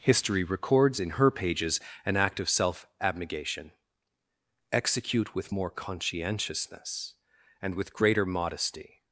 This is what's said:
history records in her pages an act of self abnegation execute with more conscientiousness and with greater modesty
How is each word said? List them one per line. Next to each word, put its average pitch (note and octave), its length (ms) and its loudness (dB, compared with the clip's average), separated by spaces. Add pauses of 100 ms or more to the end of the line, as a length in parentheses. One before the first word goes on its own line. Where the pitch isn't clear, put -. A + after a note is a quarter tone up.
history G2+ 400 4
records C3 560 2
in E2+ 140 -4
her C3 180 6
pages E2+ 480 -2 (280)
an G2 100 2
act G2 240 2
of F#2 80 -4
self - 400 0 (140)
abnegation D#2+ 720 -4 (1000)
execute A#2 640 -2
with - 160 -6
more F#2+ 220 -2
conscientiousness - 1400 -6 (460)
and F#2+ 120 -4
with F#2 200 -4
greater G#2+ 320 4
modesty E2+ 760 -4 (100)